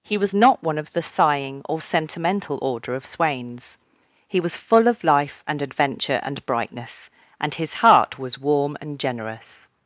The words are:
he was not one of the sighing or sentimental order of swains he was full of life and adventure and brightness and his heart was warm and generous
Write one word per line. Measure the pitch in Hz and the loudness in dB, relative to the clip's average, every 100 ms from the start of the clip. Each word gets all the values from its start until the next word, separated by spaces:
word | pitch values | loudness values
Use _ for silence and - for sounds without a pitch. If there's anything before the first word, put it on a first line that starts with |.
he | - 208 | -4 -2
was | 196 | 0
not | 202 247 - | 4 4 4
one | 165 151 | -2 -4
of | 151 | -4
the | 170 | -6
sighing | - - 160 143 135 139 - | -4 2 2 2 -4 -10 -6
or | 160 | -6
sentimental | - 170 156 - 170 196 - 143 | -2 -2 -2 -4 -2 -2 -4 -4
order | 135 117 123 | -2 -4 -4
of | 127 | -6
swains | - - 160 131 120 120 - - _ _ _ _ _ | -6 -2 -2 -2 -10 -12 -14 -18 _ _ _ _ _
he | 185 | -2
was | 170 - | -2 -6
full | - 226 226 | 4 4 6
of | 233 | 2
life | 165 143 147 - - | 4 4 2 -8 -8
and | 151 | -4
adventure | 139 - 143 - - 131 | -4 0 -2 0 -2 -2
and | - 139 - | -2 -8 -2
brightness | 120 113 123 117 - - _ _ _ | -2 -2 -8 -12 -14 -16 _ _ _
and | 151 | -4
his | - 160 | -2 -6
heart | - 233 151 - - | 4 6 8 4 -4
was | 131 131 | -10 -4
warm | 139 147 143 147 | 2 2 2 -4
and | 151 143 | -10 -4
generous | 135 120 110 110 - - - _ | -4 -4 -8 -10 -14 -20 -20 _